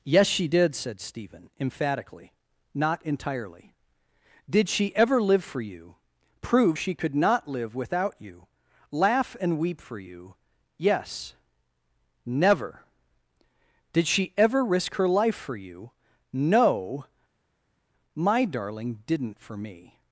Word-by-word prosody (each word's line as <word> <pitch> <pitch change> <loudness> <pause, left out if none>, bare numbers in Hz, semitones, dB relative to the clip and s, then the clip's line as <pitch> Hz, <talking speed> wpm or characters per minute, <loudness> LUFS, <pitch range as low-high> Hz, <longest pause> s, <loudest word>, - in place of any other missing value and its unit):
Yes, 190 +8 +6
she 185 -3 +1
did,' 175 -1 +3
said 115 -7 -7
Stephen 100 -4 -13
emphatically. 140 +1 -4 0.4
'Not 155 +3 -1
entirely. 130 - -6 0.8
Did 205 0 +3
she 200 -1 0
ever 235 +3 +5
live 195 -2 +4
for 130 -7 -7
you 90 -5 -14 0.5
prove 235 -11 +3
she 185 +4 -3
could 160 -4 -4
not 225 +6 +3
live 120 -5 -6
without 180 +10 -3
you 90 -4 -18 0.4
laugh 205 - +2
and 170 -4 0
weep 170 0 -3
for 115 - -13
you?' 90 -1 -17 0.4
'Yes.' - - -1 0.9
'Never! 175 +12 +2 1.1
Did 165 -1 +2
she 190 0 +1
ever 225 +6 +4
risk 180 -5 0
her 190 -2 +2
life 210 +5 +3
for 130 - -9
you 95 +4 -15 0.4
no! 140 - +2 1.1
My 205 +10 +2
darling 115 - -7
didn't 125 -10 -3
for 110 - -14
me. 100 -4 -14
145 Hz, 125 wpm, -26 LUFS, -, 1.1 s, Yes